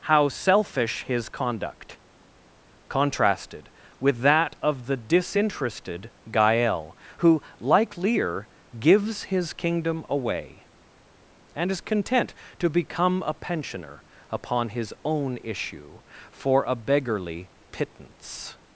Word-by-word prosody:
how 150 Hz, -2 st, +5 dB
selfish 175 Hz, -, +2 dB
his 120 Hz, -3 st, -2 dB
conduct, 120 Hz, -3 st, -5 dB, 0.9 s
contrasted 135 Hz, -8 st, +1 dB, 0.3 s
with 135 Hz, -3 st, +2 dB
that 150 Hz, +5 st, +5 dB
of 135 Hz, -5 st, -1 dB
the 135 Hz, -1 st, 0 dB
disinterested 125 Hz, -, -1 dB, 0.2 s
Gael, 110 Hz, -7 st, +3 dB, 0.2 s
who, 165 Hz, -3 st, +6 dB, 0.2 s
like 165 Hz, -, +3 dB
Lear, 175 Hz, -, 0 dB, 0.3 s
gives 205 Hz, -, +5 dB
his 180 Hz, -4 st, -2 dB
kingdom 165 Hz, -2 st, -2 dB
away, 135 Hz, -4 st, -4 dB, 0.9 s
and 170 Hz, +4 st, -1 dB
is 190 Hz, -2 st, -2 dB
content 220 Hz, +3 st, +1 dB, 0.3 s
to 175 Hz, -, +2 dB
become 180 Hz, +3 st, +1 dB
a 155 Hz, -, -1 dB
pensioner 140 Hz, -, -7 dB, 0.3 s
upon 120 Hz, -1 st, -2 dB
his 115 Hz, -1 st, -5 dB
own 145 Hz, -5 st, -1 dB
issue 110 Hz, -4 st, -7 dB, 0.3 s
for 135 Hz, 0 st, +2 dB
a 130 Hz, -, -1 dB
beggarly 110 Hz, -, -1 dB, 0.2 s
pittance! -, -, -9 dB
140 Hz, 105 wpm, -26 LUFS, 115-175 Hz, 0.9 s, who